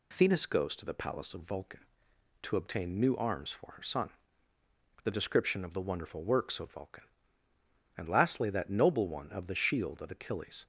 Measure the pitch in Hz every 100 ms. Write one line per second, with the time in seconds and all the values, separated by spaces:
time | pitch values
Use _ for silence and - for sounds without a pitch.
0 | _ - 185 180 - - 71 - - 80
1 | 80 73 - 87 82 98 92 - _ _
2 | _ _ _ _ - 101 85 110 87 92
3 | 131 123 113 78 73 - - - - 131
4 | - - _ _ _ _ _ _ _ _
5 | 110 101 - 123 - 101 90 92 95 90
6 | 82 82 90 127 - - 82 71 71 -
7 | - _ _ _ _ _ _ _ _ -
8 | 82 101 165 - 107 95 - 101 160 143
9 | 92 73 73 98 90 95 - 139 80 -
10 | 80 - - 101 - -